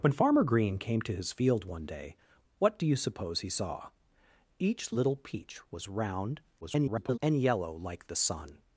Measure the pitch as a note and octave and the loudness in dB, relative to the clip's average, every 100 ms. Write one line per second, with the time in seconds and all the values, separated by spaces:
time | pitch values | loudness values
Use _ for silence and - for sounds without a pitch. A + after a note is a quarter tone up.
0 | D3 - C4+ D4 E3+ A#2 G#2+ F#2+ - A2+ | 4 6 6 6 6 4 4 0 0 -2
1 | - F#2+ F2+ - B2+ A#2 F#2 E2+ D2+ D2+ | 0 -4 -6 0 2 2 -2 -8 -8 -10
2 | C#2+ - _ _ _ _ G#3 - D#3+ C3+ | -10 -16 _ _ _ _ 0 2 0 2
3 | - - F#2 E2+ F#2+ - G2+ - - _ | 0 -4 -6 -4 -6 -4 -4 -6 -10 _
4 | _ _ _ _ _ _ F#3 A3+ - A#2 | _ _ _ _ _ _ -2 -2 -4 0
5 | C3 C#3 - - - - - E2+ G2+ G2 | 0 0 -6 -10 -10 -18 -14 -12 -6 -4
6 | G#2+ F#2 G2+ D3 _ _ - D3+ C#3 A2 | -2 -2 -4 -6 _ _ -4 0 0 0
7 | - A#2+ D3+ D3 B2+ A2 E2 D#2+ F2+ F2 | -2 0 2 4 2 2 -2 -6 -8 -8
8 | - D2+ - E2+ C#2+ - _ | -8 -2 -2 -2 -8 -16 _